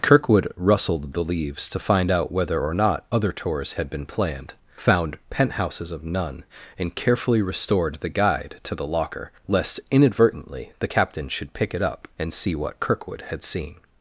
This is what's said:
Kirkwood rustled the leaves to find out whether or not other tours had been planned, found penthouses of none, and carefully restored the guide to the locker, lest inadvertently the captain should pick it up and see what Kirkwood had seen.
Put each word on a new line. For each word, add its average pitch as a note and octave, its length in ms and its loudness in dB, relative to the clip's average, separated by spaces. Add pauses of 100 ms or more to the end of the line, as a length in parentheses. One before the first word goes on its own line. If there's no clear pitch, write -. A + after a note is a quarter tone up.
Kirkwood A#2+ 540 4
rustled F2+ 580 2
the F2 100 -2
leaves D#2+ 460 -2
to - 100 -4
find F#2 300 2
out F2 220 0
whether E2 300 0
or D2+ 120 -2
not G2 380 0
other G#2+ 200 0
tours D#2 420 -4
had D2+ 160 -4
been C#2+ 180 -6
planned, D2+ 480 -4 (200)
found F2 440 2 (100)
penthouses F2 640 -2
of D2+ 120 -8
none, E2 400 -4 (340)
and F2 180 -4
carefully A#2+ 460 2
restored F2+ 600 0
the E2+ 80 -4
guide G2 540 0
to - 100 -4
the C#2+ 120 -4
locker, D#2 460 -4 (140)
lest F#2+ 340 2 (100)
inadvertently A2+ 920 4
the - 80 -2
captain D#2 420 0
should - 260 -8
pick - 200 -4
it F2+ 80 -2
up - 260 -4 (120)
and D#2+ 140 -2
see - 220 2
what D2 240 -6
Kirkwood - 500 -4
had D#2 140 -8
seen. D2+ 320 -4 (260)